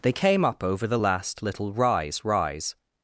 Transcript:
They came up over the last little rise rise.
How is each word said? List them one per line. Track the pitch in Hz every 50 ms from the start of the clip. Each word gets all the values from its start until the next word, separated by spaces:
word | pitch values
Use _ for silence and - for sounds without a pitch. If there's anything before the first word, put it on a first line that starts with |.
They | - 123 127
came | - - 196 196 196 175
up | 127 107 _ -
over | 92 95 95 117
the | 107 120
last | 117 104 98 92 92 92 - - -
little | 110 104 95 - 104 101 98
rise | 113 127 123 110 85 78 73 73 - -
rise. | 107 107 98 82 76 71 76 - - - _ _ _ _ _